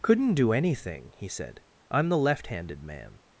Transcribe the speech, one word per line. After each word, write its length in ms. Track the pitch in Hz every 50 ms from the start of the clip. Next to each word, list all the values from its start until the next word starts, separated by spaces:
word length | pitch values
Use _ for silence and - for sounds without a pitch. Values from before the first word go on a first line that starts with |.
"'Couldn't 340 | - - 226 226 269 254 190
do 160 | 143 127 110
anything,' 600 | 110 127 160 185 139 - - 92 82 67 60 - -
he 120 | - 101
said. 340 | 92 - - 76 58 58 - _ _ _ _ _ _
'I'm 200 | - 135 160 170
the 80 | 175
left 300 | 156 139 143 147 - -
handed 340 | - 110 85 87 82 76 71
man.'" 380 | 73 78 76 67 55 53 50 50 _ _ _ _